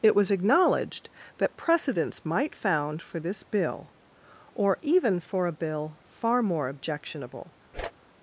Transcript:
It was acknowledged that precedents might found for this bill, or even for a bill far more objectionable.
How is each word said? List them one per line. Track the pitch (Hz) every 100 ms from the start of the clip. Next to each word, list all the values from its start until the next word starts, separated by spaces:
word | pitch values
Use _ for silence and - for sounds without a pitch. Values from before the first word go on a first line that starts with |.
It | 220
was | 196 196
acknowledged | 196 190 320 339 135 - - - - - -
that | 196 -
precedents | - 330 - 180 135 -
might | 156 170 302 -
found | 202 156 147 156
for | - 165
this | 165 214
bill, | - 208 156 - - _ _ - - - -
or | - 196 -
even | 302 349 269 180
for | - 190 175
a |
bill | 160 160 156 156 156 -
far | - 233 247
more | 214 165 135
objectionable. | 143 - 147 - 151 127 135 165 - - - - - - _